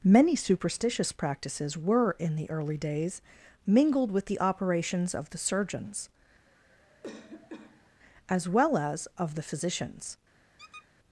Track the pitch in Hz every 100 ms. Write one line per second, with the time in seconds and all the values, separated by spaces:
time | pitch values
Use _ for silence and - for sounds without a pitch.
0 | 190 220 320 302 - 185 170 - 233 -
1 | 180 - 151 139 139 - 147 165 160 233
2 | 226 - 165 156 - 156 147 151 156 147
3 | 165 - _ - - _ - 220 302 277
4 | 247 196 196 202 185 185 185 170 170 180
5 | 180 - 156 - - 190 202 131 - -
6 | - _ _ _ _ _ _ _ _ _
7 | - - - - - - - _ _ _
8 | - - - 185 175 202 311 208 147 151
9 | - - 170 156 - 147 170 - 123 -
10 | - - _ _ _ _ 1077 1077 _ _
11 | _